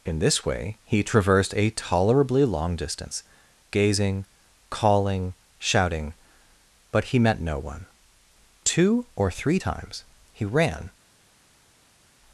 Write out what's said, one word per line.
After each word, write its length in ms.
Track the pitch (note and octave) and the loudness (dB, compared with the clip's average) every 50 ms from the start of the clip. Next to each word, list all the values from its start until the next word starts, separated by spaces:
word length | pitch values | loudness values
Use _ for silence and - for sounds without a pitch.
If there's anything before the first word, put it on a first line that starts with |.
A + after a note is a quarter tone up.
| _ | _
In 140 | F2+ D#2+ D#2 | -4 -4 0
this 260 | F2+ D3 - - - | 0 0 0 0 -2
way 340 | C#2+ C2 A#1 A#1+ G2+ G#2+ _ _ | -4 -4 -4 -6 -8 -10 _ _
he 200 | - - G#2 G2+ | -2 0 0 0
traversed 500 | - - A2 F#2 G2 F#2+ F#2+ F#2+ - G2+ | 4 2 2 4 6 4 4 4 2 0
a 140 | G#2+ G#2 A2 | 0 0 0
tolerably 760 | - - - - F2 F2 F#2 G#2+ B2 C#3+ C#3 B2 B2 C3+ C#3+ | -2 -4 -4 0 0 2 4 4 4 4 2 2 2 2 2
long 300 | B2 F2+ D2+ D#2+ F2 E2+ | 2 0 -2 -2 -2 -4
distance, 480 | D#2+ D2+ - - - - - - - - _ - _ _ _ _ _ _ _ | -4 -6 -8 -8 -10 -10 -10 -12 -12 -14 _ -20 _ _ _ _ _ _ _
gazing, 560 | - G2+ G2+ G#2 G#2 G2+ G2+ G2 F#2+ G2 G2 _ _ _ _ _ _ _ _ _ | 0 2 2 2 2 2 0 0 -2 -4 -6 _ _ _ _ _ _ _ _ _
calling, 640 | - - A2+ G#2+ G2+ G2+ G2 G2 G2 F#2+ F#2 F2+ F2 _ _ _ _ _ | -6 0 2 4 4 4 2 0 -2 -2 -4 -6 -8 _ _ _ _ _
shouting, 540 | - - - G#2+ F#2 F2 E2+ D#2+ D2+ D2+ - _ _ _ _ _ _ _ _ _ _ _ _ _ _ _ | -6 0 2 2 2 2 -2 -4 -6 -8 -12 _ _ _ _ _ _ _ _ _ _ _ _ _ _ _
but 140 | - G#2+ - | -2 -2 -2
he 140 | - - B2 | 2 2 4
met 220 | A2+ A2 A2 - | 4 4 2 0
no 180 | E2 E2 D2+ C2+ | -4 -4 -4 -6
one. 260 | C2+ D2+ - - - - _ _ _ _ _ _ _ _ _ _ _ _ _ _ _ | -6 -10 -12 -14 -16 -20 _ _ _ _ _ _ _ _ _ _ _ _ _ _ _
Two 420 | - - D#3+ F3 G3+ A3+ A#3+ B3 - - | -2 2 2 2 4 2 0 -4 -8 -4
or 160 | - G2+ F#2 | -2 -2 -2
three 280 | - - - C#3 F3 | -2 -4 -2 -2 -2
times 480 | F#3 - F#2 D#2 D#2 - - - - - - _ _ _ _ | 0 -2 -4 -6 -6 -10 -14 -16 -18 -18 -20 _ _ _ _
he 120 | _ - G#2+ | _ -8 -6
ran 460 | G2 A2 D3+ E3 C3 E2 D2+ - F#2 _ _ _ _ _ _ _ _ _ _ _ _ _ _ _ _ _ _ _ _ _ _ _ _ _ _ _ _ | -2 0 0 0 0 -2 -8 -12 -16 _ _ _ _ _ _ _ _ _ _ _ _ _ _ _ _ _ _ _ _ _ _ _ _ _ _ _ _